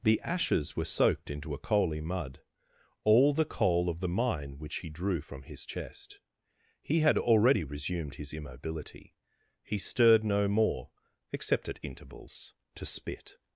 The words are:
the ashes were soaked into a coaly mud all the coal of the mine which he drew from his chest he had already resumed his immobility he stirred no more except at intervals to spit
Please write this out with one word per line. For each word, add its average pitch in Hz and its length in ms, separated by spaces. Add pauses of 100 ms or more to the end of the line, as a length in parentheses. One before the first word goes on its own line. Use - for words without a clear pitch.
the 110 180
ashes 87 540
were 80 100
soaked - 440
into 73 240
a 67 60
coaly 87 420
mud 78 400 (600)
all 127 300
the 151 120
coal 90 420
of 85 120
the 90 100
mine 85 480
which 76 200
he 82 120
drew 85 320
from 69 220
his 71 220
chest - 540 (600)
he 170 200
had 139 160
already 113 460
resumed 73 520
his 76 180
immobility 76 840 (480)
he - 140
stirred 113 460
no 101 240
more 101 420 (420)
except - 380
at - 140
intervals - 680 (220)
to - 100
spit - 520 (180)